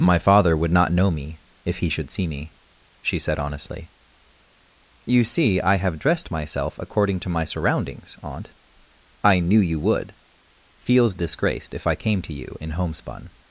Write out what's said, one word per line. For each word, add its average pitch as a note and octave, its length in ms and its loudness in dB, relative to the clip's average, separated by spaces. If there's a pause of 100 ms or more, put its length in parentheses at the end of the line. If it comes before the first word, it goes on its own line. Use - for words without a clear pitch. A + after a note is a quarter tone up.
"My F2+ 160 4
father F2+ 400 4
would D#2+ 140 0
not F2 200 4
know F2+ 200 4
me D2+ 300 -6 (220)
if F2+ 140 -2
he - 100 -2
should D2+ 220 -4
see F#2+ 160 -2
me," D2+ 280 -6 (500)
she - 160 -2
said - 180 0
honestly. D2 540 -6 (1120)
"You B2 180 4
see A2 380 2
I G2 140 2
have F2 240 -2
dressed - 320 0
myself D2+ 480 -4
according G2 400 -2
to F#2+ 100 -6
my E2+ 140 0
surroundings, E2 800 -4
aunt. D#2 280 -8 (720)
I G2 160 4
knew F2+ 200 4
you E2 200 2
would D#2+ 360 -2 (640)
feels B2 340 2
disgraced E2 600 -2
if - 100 -10
I E2 80 2
came G#2 300 -2
to - 100 -8
you C2+ 260 -8
in D#2 120 -6
homespun." D#2+ 580 -6 (220)